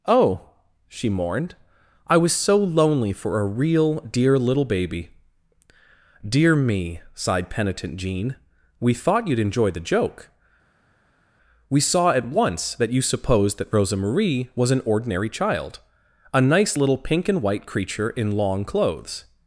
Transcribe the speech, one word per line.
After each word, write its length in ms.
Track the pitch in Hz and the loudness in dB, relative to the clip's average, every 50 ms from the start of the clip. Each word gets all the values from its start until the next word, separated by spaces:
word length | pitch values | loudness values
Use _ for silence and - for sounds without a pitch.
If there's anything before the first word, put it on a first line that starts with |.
| _ | _
"Oh," 420 | - 220 254 208 110 92 - - - _ _ _ _ _ _ _ | 4 4 4 4 2 0 -4 -8 -20 _ _ _ _ _ _ _
she 220 | _ - - - 110 | _ -10 -4 -2 -2
mourned, 440 | 98 92 87 87 90 123 165 175 - _ _ _ _ _ _ _ _ _ _ | 0 0 -2 -2 -2 -4 -4 -6 -10 _ _ _ _ _ _ _ _ _ _
"I 100 | - 165 | 2 2
was 160 | 170 170 170 - | 2 4 2 0
so 240 | - - - 202 | -2 2 2 2
lonely 560 | 208 202 185 160 165 156 156 151 135 117 101 95 | 2 2 2 2 2 4 4 4 2 0 -2 -4
for 260 | - - 107 85 107 | -4 -4 -4 -2 0
a 80 | 104 | -2
real, 520 | 98 101 117 143 160 165 160 156 156 156 156 | -2 -2 -2 0 0 2 2 2 0 -2 -4
dear 400 | - 113 - 120 123 131 135 135 | -8 -4 -2 2 4 4 4 4
little 260 | 120 120 131 143 143 | 2 0 0 0 0
baby." 460 | 120 104 92 90 82 78 85 82 - - - _ _ _ _ _ _ _ _ _ _ _ _ _ _ _ _ _ _ _ _ - | 0 0 -2 -2 -4 -6 -8 -10 -12 -20 -20 _ _ _ _ _ _ _ _ _ _ _ _ _ _ _ _ _ _ _ _ -10
"Dear 280 | 104 113 143 160 165 160 | -2 0 4 4 4 4
me," 460 | 147 135 120 104 95 90 85 85 82 - - - | 4 2 2 0 0 -2 -6 -8 -12 -16 -18 -14
sighed 380 | - - 117 95 92 90 - | -6 -4 -2 -2 -2 -2 -4
penitent 460 | - - 104 98 92 - - 87 - | -4 -2 -2 -2 -2 -4 -8 -10 -8
Jean, 380 | 92 92 95 95 92 101 127 135 _ _ _ _ _ _ _ _ _ | -6 -6 -6 -4 -4 -4 -6 -8 _ _ _ _ _ _ _ _ _
"we 160 | 120 123 120 | 0 0 0
thought 320 | - - 170 196 233 233 | 2 0 0 0 0 0
you'd 100 | 185 131 | 0 0
enjoy 320 | 113 107 101 95 120 113 98 | 0 0 -2 0 0 0 0
the 180 | 82 85 82 | 0 -4 -4
joke. 440 | - 175 220 220 - - - - _ _ _ _ _ _ _ _ _ _ _ _ _ _ _ _ _ _ _ _ _ _ _ _ _ _ _ _ _ | -2 0 0 0 -2 -4 -12 -20 _ _ _ _ _ _ _ _ _ _ _ _ _ _ _ _ _ _ _ _ _ _ _ _ _ _ _ _ _
We 120 | 135 147 | 0 0
saw 320 | 143 - - 180 175 180 | 2 2 2 2 4 4
at 160 | 131 131 120 117 | 2 2 -2 0
once 480 | 139 202 240 160 87 - - - - | -2 0 0 0 -2 -4 -8 -10 -2
that 140 | - 120 113 | -2 -2 0
you 120 | 123 131 | 0 -2
supposed 560 | 127 - - - - - 123 104 101 101 - - | 0 -2 -4 -2 2 2 4 4 4 2 0 -4
that 140 | 98 - | -4 0
Rosa 240 | - 107 101 92 104 | 2 0 2 2 0
Marie 520 | 95 98 101 120 180 220 185 139 123 123 - _ | -2 -2 -2 0 0 0 0 0 -2 -4 -6 _
was 160 | 123 123 123 | -2 0 2
an 100 | 131 131 - | 2 0 2
ordinary 420 | 113 104 110 120 120 92 90 107 113 | 0 0 0 0 -2 -2 -2 -2 -4
child 520 | - - 185 214 156 82 67 76 - - _ _ _ _ _ _ _ _ _ - | -4 -4 -2 -2 -2 -4 -6 -8 -14 -18 _ _ _ _ _ _ _ _ _ -2
a 80 | - 135 | 0 2
nice 380 | 131 131 156 196 214 - - | 4 4 4 2 2 0 0
little 220 | 147 139 135 135 127 | 0 2 2 2 0
pink 300 | - - 156 170 180 - | 0 -2 -2 0 0 0
and 140 | 196 175 | -2 0
white 240 | 113 98 104 104 - | 0 -2 -2 -2 -6
creature 440 | - - 107 95 - - - 104 117 | -6 -4 -4 -4 -4 -4 -4 -4 -4
in 260 | - 131 110 104 101 | -2 -2 -2 -2 0
long 280 | 104 104 95 95 98 101 | 0 0 0 -2 -4 -4
clothes. 600 | - - 202 202 107 82 69 - - - - - _ _ _ _ | -4 -2 0 0 0 -2 -4 -10 -14 -16 -16 -16 _ _ _ _